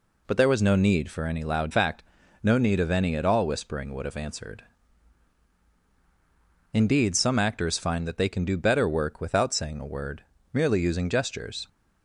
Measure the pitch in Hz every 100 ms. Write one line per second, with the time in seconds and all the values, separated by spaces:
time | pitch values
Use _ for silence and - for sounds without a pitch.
0 | _ _ - 101 131 127 101 98 101 90
1 | 71 - 80 82 78 78 80 113 87 -
2 | _ _ _ _ 104 123 117 95 85 92
3 | 92 78 85 113 85 71 - 73 69 67
4 | 71 73 76 - - - - _ _ _
5 | _ _ _ _ _ _ _ _ _ _
6 | _ _ _ _ _ _ _ 113 110 143
7 | 110 - 123 127 104 - 85 - 90 85
8 | 85 82 95 - 87 95 104 135 98 80
9 | 76 - 85 98 131 - 76 76 69 71
10 | 69 78 _ _ _ 127 156 101 87 85
11 | 87 120 131 - 57 - - _ _ _